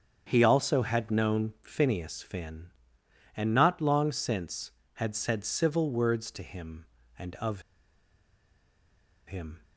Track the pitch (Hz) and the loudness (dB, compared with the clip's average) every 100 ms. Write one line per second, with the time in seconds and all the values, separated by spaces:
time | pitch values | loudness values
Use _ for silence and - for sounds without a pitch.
0 | _ _ - 123 117 135 - 139 117 117 | _ _ 0 6 8 6 4 0 2 0
1 | 110 110 110 110 110 - - - 139 98 | 0 0 2 0 -2 -8 -14 0 2 2
2 | 80 - - 92 82 80 87 _ _ _ | -4 -12 -10 -8 -8 -12 -16 _ _ _
3 | _ _ - - 110 117 165 180 147 147 | _ _ -16 -4 0 4 4 4 2 2
4 | 151 135 - 104 85 - - _ _ - | 2 -2 -2 -2 -4 -10 -14 _ _ -6
5 | 113 104 - 110 - - 165 160 156 120 | -4 -4 -4 -4 -4 0 0 2 0 2
6 | 117 117 113 - 82 92 82 78 - _ | 2 0 -4 -12 -12 -10 -10 -12 -16 _
7 | _ - 90 - 110 98 - _ _ _ | _ -12 -10 -6 -6 -6 -12 _ _ _
8 | _ _ _ _ _ _ _ _ _ _ | _ _ _ _ _ _ _ _ _ _
9 | _ _ - 92 80 78 _ | _ _ -12 -10 -10 -12 _